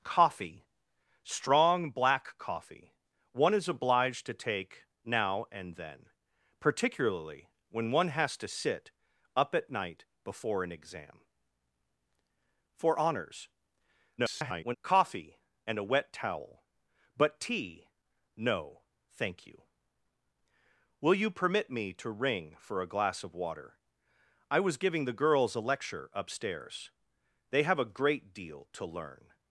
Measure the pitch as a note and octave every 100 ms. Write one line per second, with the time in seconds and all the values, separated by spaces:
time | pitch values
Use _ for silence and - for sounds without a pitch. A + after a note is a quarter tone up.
0 | - - E3 - F2 - _ _ _ _
1 | _ _ - - - C#3+ E3 F3+ D#3+ B2
2 | B2+ C3+ - - - E2 - - E2+ _
3 | _ _ _ B2 D#3+ G#3 F3+ C3+ B2+ B2
4 | B2+ A#2 - A2+ A#2+ G2+ F#2+ - _ _
5 | A#2 A#2 G2+ G2 - G2 F2+ E2+ D#2+ C#2
6 | - _ _ _ _ _ D3+ - A#3+ -
7 | A#2+ F2+ D#2 C#2+ - _ _ A2+ A2+ C#3+
8 | F3+ D3 D3 - G#2 - D3 F2 - _
9 | _ _ _ C3 C#3+ E3+ - A#2+ F#2 D#2
10 | - _ - - A#2 G2 F2+ D#2+ C#2+ F2
11 | D2 - _ _ _ _ _ _ _ _
12 | _ _ _ _ _ _ _ _ E3 D3+
13 | D#3+ B2+ D#2 - - _ _ _ _ _
14 | _ - A#2+ - B2+ E2+ A#2 B2 - F#3+
15 | F3 G2+ D2+ _ _ _ - G#2+ G2+ C3+
16 | - - A2 E2 - - _ _ _ _
17 | _ - D3+ - - A#3 F#2+ E2 _ _
18 | _ _ _ - A#2+ F#2+ C#2+ - _ _
19 | _ - G#2 F2+ - - _ _ _ _
20 | _ _ _ _ _ _ _ _ _ _
21 | D3+ F#3+ G#3+ - F3+ G3+ - A#2+ G2 F2+
22 | A#2+ G#2 C3+ G2+ D#2 D#2+ - G2 F2+ G2+
23 | G2+ F2+ F#2 E2+ F2 D2+ C2+ _ _ _
24 | _ _ _ _ _ D3 G3 C#3 F#3+ E3
25 | C3 A2+ D3+ C#3+ A#2+ A#2+ A2 C#3 - F2
26 | C#2 G2 F2+ - G#2+ E2 A#1+ - - _
27 | _ _ _ _ _ C#3 D3+ E3+ A#2 G2+
28 | C#3+ C#3+ G2+ G2+ E2+ D2 - - F2+ E2+
29 | D2+ C2 - _ _